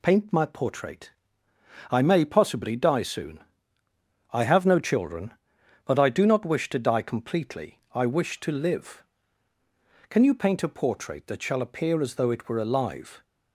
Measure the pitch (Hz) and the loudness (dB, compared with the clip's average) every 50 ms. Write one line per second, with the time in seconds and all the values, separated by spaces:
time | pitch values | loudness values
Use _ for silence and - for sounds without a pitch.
0 | - 170 185 214 208 - - 160 156 - - - 135 104 - - - 82 82 _ | 4 4 2 2 2 0 0 0 0 -2 -4 -6 -6 -6 -6 -8 -12 -12 -14 _
1 | - - _ _ _ _ _ _ _ _ _ _ _ _ - - - - - 123 | -20 -20 _ _ _ _ _ _ _ _ _ _ _ _ -20 -20 -6 -2 0 2
2 | 131 165 196 180 151 - - 208 208 - - 120 104 - 113 123 - 170 143 120 | 4 6 4 4 4 4 4 2 2 2 0 -6 -6 -6 -4 0 2 2 2 2
3 | 98 - - - 73 76 80 78 _ _ _ _ _ _ _ _ _ _ _ _ | -4 -4 -8 -10 -10 -10 -14 -18 _ _ _ _ _ _ _ _ _ _ _ _
4 | _ _ _ _ _ _ - 117 117 120 165 190 180 190 185 170 - - 147 113 | _ _ _ _ _ _ -2 -2 2 4 4 4 6 4 2 4 2 0 -2 -2
5 | 87 76 85 85 92 117 - _ _ _ _ _ _ _ _ _ _ - 135 139 | -2 -4 -8 -10 -12 -12 -16 _ _ _ _ _ _ _ _ _ _ 0 2 4
6 | 139 135 120 - 196 214 220 214 220 165 160 - - - - 127 117 127 113 113 | 4 4 4 4 4 4 4 2 2 -2 -2 -2 -2 -4 -6 -2 0 2 0 0
7 | 107 - - 110 - - - 170 139 _ - 82 78 - _ _ _ _ - 120 | -2 -2 -6 -6 -4 -4 -6 -6 -6 _ -12 -14 -14 -14 _ _ _ _ -4 -2
8 | 127 120 131 175 165 - - - - - 151 135 147 180 160 - - - - - | -2 0 0 -2 -4 -4 -8 -8 -6 -6 -4 -2 -2 -2 -4 -4 -8 -14 -20 -20
9 | _ _ _ _ _ _ _ _ _ _ _ _ _ _ _ _ _ _ _ _ | _ _ _ _ _ _ _ _ _ _ _ _ _ _ _ _ _ _ _ _
10 | _ _ - 214 247 277 262 - - 196 190 180 - 151 _ - - 127 104 - | _ _ 4 4 4 4 4 2 0 0 0 0 -4 -6 _ -2 -2 -2 -2 -4
11 | - - 76 73 _ - 104 - - - 139 131 123 - - - 160 165 165 160 | -8 -12 -12 -14 _ -12 -10 -8 -6 -4 -4 -4 -4 -8 -6 -4 -2 -2 0 0
12 | 143 120 - - 131 120 120 113 - - 117 113 107 110 127 135 127 98 69 64 | -2 -4 -2 -2 -2 -2 -2 -4 -6 -6 -4 -4 -2 0 -2 -2 -2 -4 -6 -10
13 | - - - - _ _ _ _ _ _ | -14 -16 -20 -20 _ _ _ _ _ _